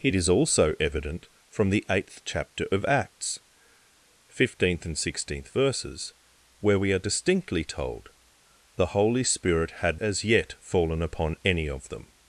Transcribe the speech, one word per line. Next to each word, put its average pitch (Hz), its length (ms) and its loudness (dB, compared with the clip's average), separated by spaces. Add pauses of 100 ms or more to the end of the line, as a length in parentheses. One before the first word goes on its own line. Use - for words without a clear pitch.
It 135 140 2
is 92 120 2
also 92 520 4
evident 76 500 -4 (180)
from 98 220 0
the 101 180 2
eighth - 380 -2
chapter - 460 -6
of 98 140 0
Acts, - 540 -2 (880)
fifteenth 92 560 0
and 80 140 -6
sixteenth 71 540 -8
verses, - 640 -4 (440)
where 101 200 4
we 98 120 2
are 92 140 0
distinctly 107 580 0
told, 62 460 -8 (680)
"the 90 200 2
Holy 117 260 2
Spirit 82 580 0
had 80 200 0
as 101 280 -4
yet 104 380 2
fallen 82 400 0
upon 82 420 -2
any 85 240 0
of 69 220 -8
them." - 240 -14 (160)